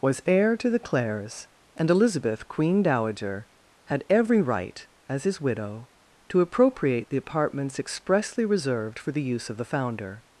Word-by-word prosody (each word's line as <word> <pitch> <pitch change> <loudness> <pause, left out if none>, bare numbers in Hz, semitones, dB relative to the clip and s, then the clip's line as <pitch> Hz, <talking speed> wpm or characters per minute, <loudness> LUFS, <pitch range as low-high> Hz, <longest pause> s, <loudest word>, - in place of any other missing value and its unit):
was 135 0 +1
heir 200 +6 +5
to 245 - -1
the 240 0 +2
Clares, 110 - -4 0.3
and 160 +1 +2
Elizabeth, 150 - +2
queen 170 +6 +2
dowager, 110 - -1 0.4
had 140 - -3
every 225 +2 +5
right, 125 - -4 0.2
as 135 +1 -5
his 195 -2 0
widow, 115 -3 -5 0.4
to 185 -2 +4
appropriate 175 - +2
the 135 - 0
apartments 140 -1 -3
expressly 210 +5 -1
reserved 130 - -1
for 155 - -6
the 150 0 -2
use 120 -3 -4
of 110 - -11
the 120 - -5
founder.' 115 -6 -5
140 Hz, 155 wpm, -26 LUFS, 115-190 Hz, 0.4 s, heir